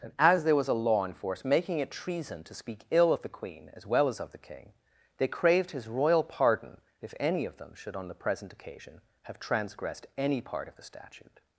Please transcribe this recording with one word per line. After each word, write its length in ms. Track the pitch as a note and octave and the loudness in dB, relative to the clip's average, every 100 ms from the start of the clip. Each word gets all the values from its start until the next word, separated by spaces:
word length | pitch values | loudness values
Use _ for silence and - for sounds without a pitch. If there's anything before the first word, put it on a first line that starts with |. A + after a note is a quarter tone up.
And 100 | A#2+ - | -12 4
as 260 | D#3 F3+ | 6 6
there 120 | D#3 | 4
was 120 | D3 C3+ | 4 4
a 60 | |
law 320 | A#2 A2+ G#2+ | 2 4 2
in 80 | F#2 | 2
force 320 | F2+ G2 F#2 | -4 -6 -4
making 340 | C3 D3 F3 D#3+ | 2 2 2 -4
it 120 | C3+ | -4
treason 520 | - - E3+ D3+ F2 | -6 -6 -6 -6 -10
to 100 | - | -12
speak 300 | - - G#2+ - | -14 -12 -12 0
ill 240 | E3 E3+ | 4 4
of 100 | C#3+ | 4
the 60 | - | -2
queen 420 | - G2 D#2 D#2+ | -10 -10 -10 -18
as 120 | - G2 | -16 0
well 220 | B2 C#3+ | 2 2
as 120 | G#2+ | 0
of 120 | E2 | -10
the 60 | E2+ | -10
king, 340 | - C#2 G#2 _ _ _ _ _ | -16 -16 -16 _ _ _ _ _
they 100 | C3+ | -2
craved 440 | - E3+ F3+ F#3 | 2 4 4 2
his 160 | C#3 A2+ | -8 -6
royal 360 | A#2+ D3+ E3 | 0 2 2
pardon 540 | D#3 - C3 A2 B1+ - _ _ | 0 2 4 4 -2 -18 _ _
if 120 | A2 - | -14 -4
any 260 | D3 F3+ G2+ | -2 0 -2
of 120 | - | -6
them 160 | D2+ | -16
should, 220 | E2+ G#2+ G2 | -12 -10 -8
on 120 | F#2 | -10
the 60 | |
present 400 | E2+ A2 F#2+ G2 | -4 -2 -2 -6
occasion, 480 | - - C#2+ - D#2 _ _ | -14 -14 -14 -16 -20 _ _
have 160 | - G2+ | -16 -14
transgressed 680 | - A#2 G#2 - F2 - - - | -2 -2 -2 -6 -8 -8 -12 -4
any 220 | C#3+ C3+ | -2 -2
part 280 | - C#2+ C#2 | -4 -8 -8
of 80 | - | -14
the 60 | |
statute. 580 | - - - - - _ _ | -18 -18 -18 -20 -20 _ _